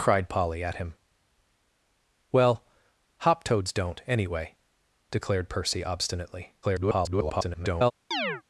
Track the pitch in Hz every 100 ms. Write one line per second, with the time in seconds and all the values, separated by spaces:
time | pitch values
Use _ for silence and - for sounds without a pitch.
0 | - 98 92 95 87 82 87 - 87 -
1 | _ _ _ _ _ _ _ _ _ _
2 | _ _ _ 127 123 117 _ _ _ _
3 | _ _ 165 165 - 113 92 - 90 85
4 | - 120 92 82 80 _ _ _ _ _
5 | _ 107 - 98 90 - - 92 87 87
6 | - 90 87 92 - _ - 92 95 104
7 | 87 92 - - 90 87 90 85 123 _
8 | _ 381 571 392